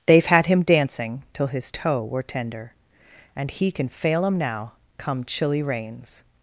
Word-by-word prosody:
They've 165 -1 +9
had 170 -1 +6
him 185 -1 +5
dancing 135 -7 +2
till 140 -1 -1
his 130 -2 -1
toe 140 -9 -1
were 130 +4 -4
tender, 115 -3 -7 0.6
And 140 0 -5
he 190 0 -1
can 145 -7 -4
fail 165 +7 0
'em 195 -1 +1
now, 110 -8 -4 0.2
come 130 -4 -5
chilly 145 +3 0
rains. 120 -3 -6
140 Hz, 170 wpm, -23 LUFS, 120-165 Hz, 0.6 s, They've